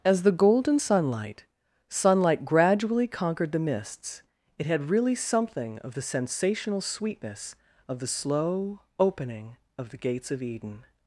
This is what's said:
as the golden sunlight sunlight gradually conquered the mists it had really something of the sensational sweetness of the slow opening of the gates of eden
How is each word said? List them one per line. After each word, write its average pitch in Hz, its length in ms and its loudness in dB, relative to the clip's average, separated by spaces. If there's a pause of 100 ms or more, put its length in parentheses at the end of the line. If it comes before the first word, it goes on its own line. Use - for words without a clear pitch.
as 190 200 4
the 202 80 8
golden 233 480 4
sunlight 131 640 0 (460)
sunlight 185 560 4
gradually 208 640 4
conquered 165 420 -2
the 160 80 0
mists 131 640 -6 (340)
it 156 80 -4
had 151 280 0
really 240 240 2
something 131 640 -2
of - 160 -12
the 135 80 -6
sensational 190 800 -2
sweetness - 760 -8 (320)
of 131 100 -6
the 127 80 -6
slow 180 760 -2 (180)
opening 123 560 0 (200)
of 117 140 -8
the - 80 -16
gates 123 320 -4
of 135 100 -2
eden 110 440 -8 (220)